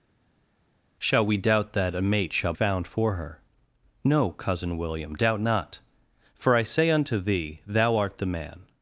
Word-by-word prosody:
shall 110 Hz, -, +3 dB
we 105 Hz, 0 st, +2 dB
doubt 105 Hz, +1 st, +2 dB
that 90 Hz, -3 st, 0 dB
a 90 Hz, -, -2 dB
mate 100 Hz, -4 st, +1 dB
shall 85 Hz, -, 0 dB
found 95 Hz, +1 st, 0 dB
for 110 Hz, +1 st, -1 dB
her? 80 Hz, -4 st, -10 dB, 0.6 s
No, 140 Hz, -, +3 dB
cousin 85 Hz, +1 st, -4 dB
William; 80 Hz, -2 st, -6 dB
doubt 110 Hz, +4 st, +2 dB
not, 110 Hz, -4 st, -1 dB, 0.6 s
for 125 Hz, -2 st, +3 dB
I 115 Hz, -, +4 dB
say 160 Hz, +9 st, +2 dB
unto 150 Hz, -8 st, +1 dB
thee, 85 Hz, -6 st, -3 dB
'Thou 110 Hz, +2 st, +3 dB
art 100 Hz, -3 st, -1 dB
the 100 Hz, -, -4 dB
man!'" 85 Hz, -5 st, -7 dB
100 Hz, 165 wpm, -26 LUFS, 85-110 Hz, 0.6 s, I